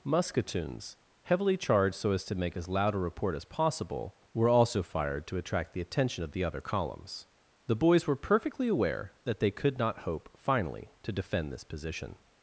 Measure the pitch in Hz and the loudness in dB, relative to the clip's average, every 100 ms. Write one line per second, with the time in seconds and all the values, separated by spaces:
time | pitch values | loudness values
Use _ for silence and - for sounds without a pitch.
0 | 139 151 - - - 92 76 57 - - | 0 0 0 -2 -2 -4 -4 -8 -12 -18
1 | _ _ - 180 202 190 - 107 95 - | _ _ -2 0 2 0 4 4 4 2
2 | 107 95 - 95 87 87 87 95 104 101 | 0 0 0 -2 -2 -2 -2 0 2 2
3 | 87 - 101 76 - - 160 - 87 67 | -2 -2 -2 -2 -6 0 0 0 -6 -6
4 | 57 _ _ 113 117 120 120 101 85 82 | -8 _ _ 2 6 6 6 2 -2 -2
5 | 73 71 - 92 - 92 82 92 85 - | 0 -2 -4 -6 -2 -2 -2 -6 -4 0
6 | 131 - 80 90 85 69 - 104 78 50 | 0 -2 -4 -2 -2 -2 -4 -2 -2 -8
7 | 85 - - _ _ _ - 113 160 170 | -14 -16 -18 _ _ _ -2 4 6 6
8 | - 135 - 220 294 - 247 170 87 55 | 4 -2 2 2 2 -4 0 2 2 0
9 | - _ - 107 104 - 143 123 113 - | -8 _ -6 0 0 2 -2 0 -2 -2
10 | - 78 - - - 131 82 55 - _ | -4 -4 -6 -6 0 0 0 -6 -12 _
11 | - 98 - 95 76 62 - 78 80 - | -6 -6 -2 -2 -2 -8 -10 -8 -8 -8
12 | - - _ _ | -10 -14 _ _